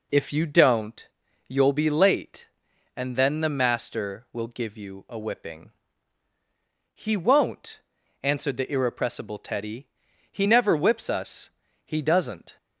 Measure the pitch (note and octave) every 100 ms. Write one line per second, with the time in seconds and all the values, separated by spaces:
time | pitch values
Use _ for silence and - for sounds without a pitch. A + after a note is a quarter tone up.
0 | _ C#3+ - D3 D#3+ D#3 C#3+ A2+ G#2+ -
1 | - _ _ _ _ C3 C3+ C#3+ D#3 D3
2 | G3 A#2+ - - - _ _ _ _ -
3 | B2+ B2 C3+ D#3 D#3 C#3+ B2 A#2+ - A2+
4 | G2+ G2+ _ A#2+ A#2 - A2+ G#2+ G2+ G2
5 | - A#2 G#2+ G2 E2 D#2 A#2 _ _ _
6 | _ _ _ _ _ _ _ _ _ _
7 | G#3+ G#3 E3+ C#4+ D#3+ - - - _ _
8 | _ _ C#3 C#3+ D3 B2+ C3 C#3 B2 -
9 | B2 - G#2+ G#2 - G#2+ G#2+ A#2 _ _
10 | _ _ _ - G3 A#3 G#3 D3+ F3 A#3+
11 | - G2+ G2 - - _ _ _ _ D#3
12 | C#3+ F3+ C3 F2 - - _ _